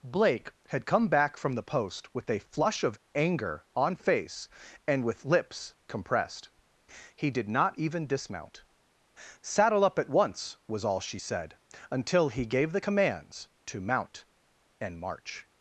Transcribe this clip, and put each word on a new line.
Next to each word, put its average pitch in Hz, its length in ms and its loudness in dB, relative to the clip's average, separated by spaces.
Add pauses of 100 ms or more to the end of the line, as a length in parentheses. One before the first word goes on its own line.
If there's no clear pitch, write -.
Blake 139 480 0 (180)
had - 180 -4
come 214 220 2
back 147 280 2
from 139 160 -2
the 117 80 -2
post - 540 -4
with 120 140 -6
a 107 100 0
flush - 440 0
of 113 140 0 (160)
anger 147 640 0
on 151 200 0
face 117 540 -2 (380)
and 139 160 2
with 117 220 -2
lips - 500 0 (120)
compressed. - 640 -2 (680)
He 151 140 -2
did 117 180 0
not 135 300 0
even 156 300 -4
dismount. 110 560 -6 (800)
"Saddle 208 400 4
up 185 160 4
at 151 100 -2
once" 147 480 2 (100)
was 107 160 -4
all 98 160 2
she 95 200 -8
said 87 400 -6 (340)
until 147 380 2
he 120 160 -2
gave 131 260 2
the 190 80 -2
commands 190 720 -2 (180)
to 104 140 -8
mount 107 460 -4 (520)
and 90 200 -8
march. - 480 -10 (140)